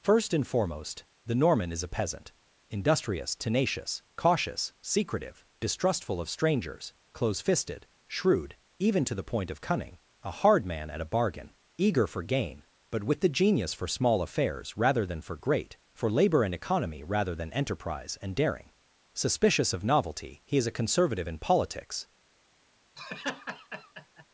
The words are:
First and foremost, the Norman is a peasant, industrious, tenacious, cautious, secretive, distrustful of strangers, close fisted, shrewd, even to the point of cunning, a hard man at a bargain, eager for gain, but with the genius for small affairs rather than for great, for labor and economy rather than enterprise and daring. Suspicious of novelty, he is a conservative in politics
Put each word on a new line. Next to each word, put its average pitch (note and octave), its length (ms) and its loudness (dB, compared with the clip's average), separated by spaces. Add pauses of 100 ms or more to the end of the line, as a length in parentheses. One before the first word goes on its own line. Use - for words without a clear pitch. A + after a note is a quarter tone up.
First G#3+ 320 4
and D3 140 2
foremost, E2 560 -2 (240)
the A#2 80 0
Norman B2+ 360 4
is E2 120 -4
a F2 100 -8
peasant, E2 380 -4 (400)
industrious, G2+ 640 0
tenacious, - 640 -2 (140)
cautious, - 640 0
secretive, - 640 -4 (140)
distrustful A2+ 600 0
of E2+ 80 -4
strangers, A#2+ 680 -2 (200)
close A2 260 0
fisted, - 460 -2 (220)
shrewd, A2+ 480 0 (240)
even F#3+ 260 2
to - 80 -4
the - 160 -6
point F#2+ 220 0
of D#2 100 -8
cunning, - 380 -4 (240)
a G2 80 -6
hard G3+ 340 4
man D#2 240 -4
at D#2 120 -6
a - 100 -4
bargain, A2+ 420 -2 (240)
eager D#3+ 300 4
for F#2 160 -6
gain, G2 400 -2 (260)
but G#2+ 140 -2
with D3 180 0
the F#3+ 80 4
genius D#3 460 2
for - 120 -6
small A#2 360 2
affairs E2 520 -4
rather A#2+ 300 2
than E2+ 160 -4
for D#2+ 160 -8
great, - 400 -2 (160)
for - 160 -2
labor D3+ 320 4
and F#2+ 140 2
economy E2+ 480 -2
rather F#2 320 0
than D#2+ 180 -8
enterprise F#2 680 -4
and F#2+ 120 -6
daring. A#2+ 360 -2 (420)
Suspicious - 580 2
of F2+ 120 -4
novelty, F#2 640 -2
he C#3+ 120 0
is B2 80 2
a A2+ 60 -2
conservative A2+ 580 0
in E2 120 -6
politics - 680 -2 (2250)